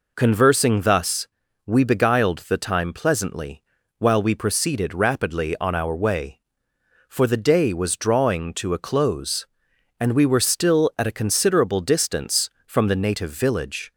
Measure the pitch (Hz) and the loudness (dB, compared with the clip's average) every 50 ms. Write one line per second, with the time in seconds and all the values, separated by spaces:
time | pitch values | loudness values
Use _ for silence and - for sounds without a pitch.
0 | _ _ _ - 127 117 107 98 127 135 139 - - 123 110 104 87 107 101 92 | _ _ _ 0 2 2 4 6 6 6 6 4 2 2 2 2 2 2 2 2
1 | 87 - - - - _ _ _ _ _ _ _ _ - 107 127 135 120 120 95 | 2 -2 -6 -6 -8 _ _ _ _ _ _ _ _ 0 0 2 2 2 2 2
2 | 120 113 120 123 113 95 85 - - - 98 92 - - 95 87 87 87 85 - | 2 2 2 2 2 0 0 -4 -4 -4 -4 -4 -2 -2 -2 -2 -2 -2 -8 -4
3 | - 156 156 113 104 87 - 82 78 71 69 _ _ _ _ _ _ _ _ _ | -2 -2 0 0 -4 -6 -6 -8 -10 -10 -12 _ _ _ _ _ _ _ _ _
4 | 104 113 113 107 101 110 107 - - 104 - - - 170 151 107 90 76 82 87 | 0 2 2 2 2 0 -2 0 -2 -2 -2 -2 -2 -2 -2 -4 -4 -4 -2 0
5 | 104 117 135 - - 85 78 82 80 78 85 - - 92 90 85 82 82 80 82 | 0 0 0 -2 -4 -4 -2 -4 -2 -2 -4 -2 -2 -2 -2 -2 -2 -4 -4 -2
6 | 101 107 98 80 69 71 - _ _ _ _ _ _ _ _ _ _ _ _ _ | -2 -2 -2 -2 -6 -8 -14 _ _ _ _ _ _ _ _ _ _ _ _ _
7 | _ _ - - 131 117 120 113 107 143 156 180 165 117 87 82 90 85 - _ | _ _ 0 0 2 2 2 0 2 2 4 4 2 0 0 -2 -2 -4 -4 _
8 | - 110 113 127 135 123 95 82 82 85 85 - - 92 87 82 - - 135 139 | 0 2 2 2 2 2 0 -2 -4 -6 -8 -6 -4 -4 -4 -4 -4 -2 -2 0
9 | 147 127 87 69 69 - - - - _ _ _ _ _ _ _ _ _ _ _ | 0 0 -2 -4 -6 -6 -8 -8 -8 _ _ _ _ _ _ _ _ _ _ _
10 | 117 120 117 139 147 135 127 123 - - - _ 175 175 165 156 156 - _ - | -2 0 2 2 2 4 2 2 2 0 -2 _ 2 2 4 4 2 0 _ -2
11 | 113 110 - - 113 101 - - - 196 185 175 123 90 98 98 85 127 143 - | -4 -4 -4 -4 -4 -2 -2 0 0 2 2 2 2 2 0 -4 0 0 0 0
12 | - - - 78 67 - - - - - _ _ _ _ - 127 110 101 98 95 | 0 -4 -4 -6 -4 -2 -2 -2 -2 -4 _ _ _ _ 0 0 2 2 2 0
13 | 98 104 104 - 98 78 71 - 127 135 120 87 69 69 - - - - _ | 0 -2 -2 -4 -6 -8 -4 -2 -2 0 0 -2 -6 -6 -10 -14 -14 -14 _